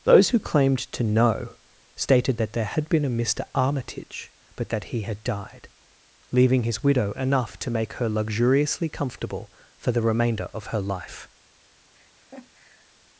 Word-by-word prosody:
Those - - +8
who 235 - +3
claimed 135 -8 +2
to - - -2
know 110 +1 +2 0.4
stated 125 -2 +3
that 110 -1 -2
there 115 -2 -1
had 155 +8 -3
been 155 -3 +2
a 135 - 0
Mister 115 -2 0
Armitage, 135 0 -3 0.2
but - - -5
that - - -3
he 115 - -4
had 105 +1 -7
died, 100 -5 -6 0.6
leaving 125 -1 +5
his 115 +2 -2
widow 130 -8 +3
enough 130 -2 -1
to 130 - -4
make 110 -2 -2
her 120 - -2
luxuriously 120 +9 +1
comfortable 145 -4 -6 0.3
for 125 - -1
the 120 0 0
remainder 115 0 +1
of 110 - -8
her 110 - -2
life. 95 -3 -7
120 Hz, 150 wpm, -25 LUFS, 110-135 Hz, 0.6 s, Those